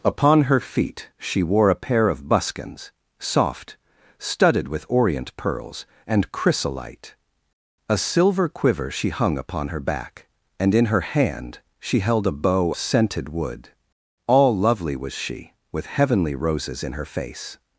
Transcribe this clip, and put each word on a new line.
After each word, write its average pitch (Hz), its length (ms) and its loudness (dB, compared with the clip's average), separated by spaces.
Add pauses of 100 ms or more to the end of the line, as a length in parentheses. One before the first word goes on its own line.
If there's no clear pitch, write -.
Upon 143 420 4
her 131 140 2
feet - 500 -4 (100)
she - 240 -2
wore 101 260 4
a 90 120 2
pair 113 280 2
of 71 180 -4
buskins - 640 -4 (280)
soft, - 580 -2 (400)
studded 123 500 2
with 76 220 -6
Orient 90 480 0
Pearls 62 480 -6 (220)
and 104 240 2
Chrysolite. 65 840 -4 (760)
A 107 120 2
silver 180 500 2
quiver 73 400 0
she 92 200 -4
hung 85 280 0
upon 73 300 -4
her 80 120 -6
back, 67 460 -8 (340)
and 98 140 4
in 117 120 4
her 104 160 2
hand 65 580 -2 (200)
she - 200 0
held 107 260 0
a 95 60 2
bow 87 440 2
scented 101 540 0
wood. 71 400 -6 (580)
All 131 280 6
lovely 95 400 0
was 65 180 -8
she, - 400 -10 (180)
with 80 140 -4
heavenly 101 500 2
Roses 71 480 -2
in 67 80 -6
her 71 140 -6
face. - 520 -10 (200)